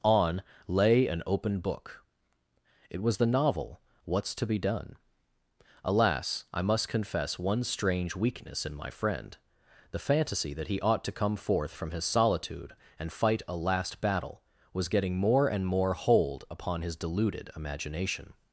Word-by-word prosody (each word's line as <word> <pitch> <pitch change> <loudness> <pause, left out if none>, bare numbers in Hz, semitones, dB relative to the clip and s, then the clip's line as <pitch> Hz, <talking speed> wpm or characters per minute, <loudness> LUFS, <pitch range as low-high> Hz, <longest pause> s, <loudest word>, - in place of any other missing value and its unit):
On 100 -5 +5 0.3
lay 110 +7 +6
an 85 -1 -2
open 100 +1 0
book. - - -6 0.9
It 90 +4 -7
was 115 -3 +2
the 120 - +4
novel, 135 +4 +1 0.2
"What's - - -1
to - - -3
be 110 -1 +1
done?" 100 - -3 0.9
Alas, - - +2
I 90 - -2
must 110 +3 +2
confess 110 -3 -2
one 100 +7 0
strange 90 -6 0
weakness 115 +6 -2
in 75 - -5
my 75 +1 -8
friend; - - -3 0.5
the - - -6
fantasy 100 - +1
that 80 - -6
he 95 -1 -1
ought 110 +2 +3
to 100 - -6
come 105 0 +1
forth 100 - 0
from 80 - -8
his 85 -1 -4
solitude - - +1 0.2
and 80 +1 -6
fight 110 +5 +2
a 90 - -5
last 90 +1 -1
battle - - -2 0.3
was 90 -1 -2
getting 95 -1 +1
more 125 +9 +5
and 95 -3 -1
more 95 +1 +2
hold 70 -5 +3
upon 85 -2 -5
his 85 -1 -4
deluded 90 +7 -2
imagination. 80 +4 -5
95 Hz, 160 wpm, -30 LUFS, 85-110 Hz, 0.9 s, lay